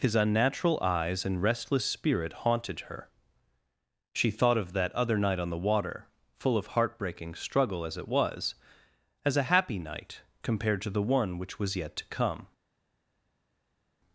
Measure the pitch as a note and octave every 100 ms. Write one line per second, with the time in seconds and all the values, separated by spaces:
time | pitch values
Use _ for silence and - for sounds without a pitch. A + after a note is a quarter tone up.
0 | A#2+ G#2+ G#2+ G#2+ C3 - E3+ E3 F#2 F2
1 | E2 F#2 F#2+ F#2 G2+ A#2+ - C3+ - -
2 | D#3+ G#2 D#2+ - A#2+ A#2 - E2 - -
3 | - _ _ _ _ _ _ _ _ _
4 | _ - A#2 G2 B2 A#2 F2 F#2+ F2+ -
5 | A#2+ G#2+ G2+ F2+ F2 E2+ F#2+ G#2+ F#2+ -
6 | - _ _ _ C3+ A2+ - A#2 A#2 -
7 | F#2+ - E2 E2 - C3+ B2 F2+ E2 E2+
8 | F2+ C3 A2 - - - - - _ _
9 | _ _ C#3+ C3+ B2+ F3+ F#3 G2+ D2+ D2+
10 | - - - _ - G#2+ A2 G2+ G#2 G2+
11 | G#2 C3 G2+ F2 F2+ - G2+ F#2+ D#2 -
12 | - - A2+ E2 - _ _ _ _ _
13 | _ _ _ _ _ _ _ _ _ _
14 | _